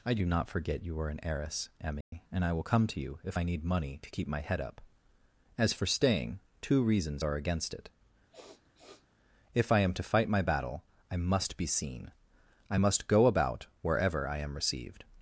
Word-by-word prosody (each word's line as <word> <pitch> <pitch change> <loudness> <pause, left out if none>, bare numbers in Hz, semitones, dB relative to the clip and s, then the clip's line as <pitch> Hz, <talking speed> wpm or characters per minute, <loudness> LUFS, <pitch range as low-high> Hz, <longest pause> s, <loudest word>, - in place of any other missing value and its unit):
'I 125 - +2
do 100 -5 0
not 85 -1 +1
forget - - -4
you 80 -2 -6
are 80 -1 -2
an 75 +1 -7
heiress, 80 -1 -4
Emmy, 80 +3 -8
and 95 - -1
I 85 0 +1
will 80 -1 -2
come 115 +2 +4
to 110 - -6
you 70 +2 -8
if 95 -1 -5
I 90 - 0
need 85 -2 -3
money 85 -6 -2
to - - -14
keep - - -5
my 75 0 -3
head 75 - -2
up. - - -9 0.8
As - - +4
for - - -3
staying, 95 - +2 0.2
two 135 -2 +3
reasons 85 -10 +1
are 75 -2 0
against 80 +2 -2
it. - - -12 1.6
If 120 -1 +2
I 105 -3 +7
am 95 -2 +3
to 90 - -4
fight 110 +3 +3
my 100 -2 +3
battle, 65 -7 -1 0.3
I 90 - -3
must 95 +2 0
be - - -3
seen; 65 -5 -2 0.6
I 95 - +1
must 100 0 +4
go 105 +3 +8
about 120 -6 +2 0.2
wherever - - +1
I 75 0 -4
am 75 -1 -6
received. 65 -3 -2
85 Hz, 200 wpm, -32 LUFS, 75-95 Hz, 1.6 s, go